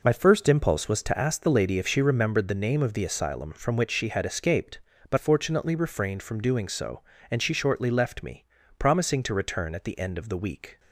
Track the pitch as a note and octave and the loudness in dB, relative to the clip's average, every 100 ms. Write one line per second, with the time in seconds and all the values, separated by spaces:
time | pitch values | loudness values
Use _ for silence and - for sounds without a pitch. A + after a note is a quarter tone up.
0 | B2 A#2 D3+ - - D3 - D#2 - G#2+ | 2 4 6 6 4 4 4 0 0 -2
1 | - - C#3 - E3+ B2+ F#2+ F#2 - - | -2 -2 -2 0 2 2 2 0 0 2
2 | C#3 B2+ A2 G#2+ G2 G2 G#2+ D3 C3 G#2 | 2 4 2 2 0 -2 0 0 0 -2
3 | F2+ - D#2 B1+ D2+ - - A#2 A#2 - | -4 -2 -4 -4 -8 -6 -2 0 0 -2
4 | A2+ G2+ F#2 - E3+ C#3+ - - - _ | -2 -2 -4 -2 2 0 -2 -18 -20 _
5 | - C3+ - D3+ - D#3+ D#3+ E3 E3 - | -2 0 4 2 2 -2 0 -2 -2 -2
6 | G2 F#2+ - A2 A#2+ B2+ G2 - A1+ B1 | -4 -4 -6 -2 0 0 -2 -6 -6 -8
7 | _ - - A#2 - D#3 C#3 - B2 B2 | _ -20 -6 -4 -2 0 0 0 0 0
8 | A#2+ - C2 A#1+ _ _ _ _ C3+ E3+ | 0 -4 -14 -14 _ _ _ _ 2 2
9 | E3+ C#3 B2 G2 - - E2 E2+ - - | 0 -2 0 -2 -2 -4 -4 -6 -8 -6
10 | F#2 E2+ A2 F2+ G2 D2 - - _ | -6 -6 -6 -4 -4 -6 -14 -20 _